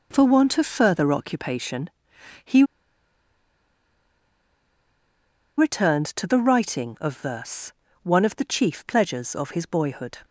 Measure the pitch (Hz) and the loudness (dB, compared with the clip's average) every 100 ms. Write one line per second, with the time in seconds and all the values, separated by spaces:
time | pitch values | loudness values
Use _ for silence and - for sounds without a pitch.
0 | _ - 269 262 269 - 302 - 220 170 | _ 2 6 6 4 2 -2 2 2 4
1 | 147 143 - - - 123 - 123 160 _ | 0 0 -4 -10 -6 -6 -6 -8 -8 _
2 | _ _ - - _ 262 277 _ _ _ | _ _ -20 -20 _ 4 4 _ _ _
3 | _ _ _ _ _ _ _ _ _ _ | _ _ _ _ _ _ _ _ _ _
4 | _ _ _ _ _ _ _ _ _ _ | _ _ _ _ _ _ _ _ _ _
5 | _ _ _ _ _ - 311 - 190 147 | _ _ _ _ _ 0 0 2 2 2
6 | 151 - 185 254 240 247 - - 117 110 | -2 -6 0 2 4 2 0 -6 -8 -6
7 | 156 131 143 117 - - - _ _ _ | -8 -6 -8 -8 -10 -10 -10 _ _ _
8 | 175 175 208 - - - 202 - - 240 | 0 2 2 -2 -6 0 -2 -2 -2 0
9 | 190 123 120 - 143 170 170 165 147 127 | 0 -4 -8 -8 -6 -8 -4 -4 -4 -6
10 | 123 - _ | -12 -14 _